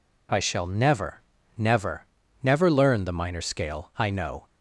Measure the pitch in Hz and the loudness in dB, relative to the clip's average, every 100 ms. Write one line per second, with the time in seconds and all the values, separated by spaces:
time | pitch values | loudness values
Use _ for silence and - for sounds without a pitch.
0 | _ _ _ 107 - - 90 101 135 123 | _ _ _ -2 -2 -4 -4 0 2 2
1 | 78 - _ _ _ - 110 117 95 76 | -4 -10 _ _ _ -4 0 2 0 -8
2 | _ _ _ _ 131 143 180 139 139 117 | _ _ _ _ 0 4 4 6 4 4
3 | 92 87 87 87 - - 80 76 - - | -2 -4 -4 -6 -8 -6 -6 -6 -10 -4
4 | 107 98 80 65 _ _ | -2 -2 -4 -8 _ _